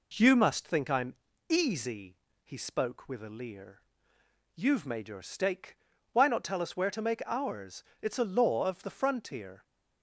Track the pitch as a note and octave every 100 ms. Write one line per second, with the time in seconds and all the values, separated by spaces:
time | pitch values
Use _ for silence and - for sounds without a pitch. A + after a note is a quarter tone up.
0 | _ - A#3+ B3+ F3 - - D#3+ C3+ C3+
1 | B2 - _ _ _ E4 D#4 D3+ A#2+ G#2+
2 | F#2 _ _ _ _ - - - B2+ -
3 | - B2 G#2+ A2 B2 G2 G2 G2+ _ _
4 | _ _ _ _ _ - A3+ C4+ D3 A2+
5 | G#2 G2 - - F#3+ F3+ - - _ _
6 | _ A#3 C#4+ A3+ - F#3 E3 - F#3+ A3
7 | A3 A3+ - B3 F3+ G#2+ G2 - _ _
8 | G#3+ - A3 F#3+ A3 A#2 F3 F3+ F#3+ -
9 | C4+ B3+ - C3 F#2+ F#2+ _ _ _ _